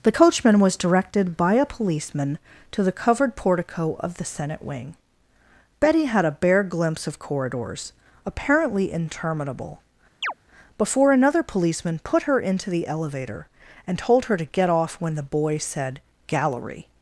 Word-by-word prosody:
The 220 - +6
coachman 260 -7 +6
was 190 -1 +4
directed 185 0 +1
by 175 +5 +3
a 275 +4 +5
policeman 155 - -4 0.3
to 205 - -1
the 185 - +2
covered 235 +5 +2
portico 175 -4 -1
of 175 - -6
the 180 - -8
Senate 155 -2 -7
wing. 140 +3 -10 0.9
Betty 310 +1 +5
had 215 - +2
a 150 -2 -1
bare 185 +4 +4
glimpse 170 -4 -3
of 150 -1 -7
corridors 130 -4 -6 0.3
apparently 280 - +1
interminable, 160 -4 -6 1.0
before 270 +6 +4
another 280 +5 +5
policeman 170 - -2
put 330 +1 +1
her 275 -4 +3
into 190 -2 -2
the 170 -1 -2
elevator 140 -7 -7 0.4
and 180 -1 -3
told 250 +1 +3
her 215 - +1
to 165 - -5
get 185 +6 0
off 165 -1 +1
when 165 -2 -3
the 150 - -5
boy 150 +2 -2
said 135 -3 -5 0.3
"Gallery." - - -3
175 Hz, 150 wpm, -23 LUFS, 155-220 Hz, 1.0 s, The